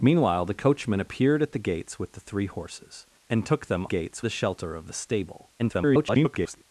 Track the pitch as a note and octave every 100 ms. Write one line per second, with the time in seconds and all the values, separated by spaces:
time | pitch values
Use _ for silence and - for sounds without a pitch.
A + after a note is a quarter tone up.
0 | B2+ E3+ A2+ F2 F2+ G2 - - A#2 G2
1 | F#2 - C3 D3+ D3+ A2 G#2 E2 - -
2 | F#2 - - G2+ G2 - D#2 - - -
3 | - _ _ A2+ G#2 D3+ - F2+ F#2+ F#2
4 | E2 - A2+ - G#2 F2+ F2 D#2+ E2 -
5 | - G#2+ E2+ - - _ A#2 F#2+ C#3+ C3+
6 | D3 B2+ D3+ - F2 - _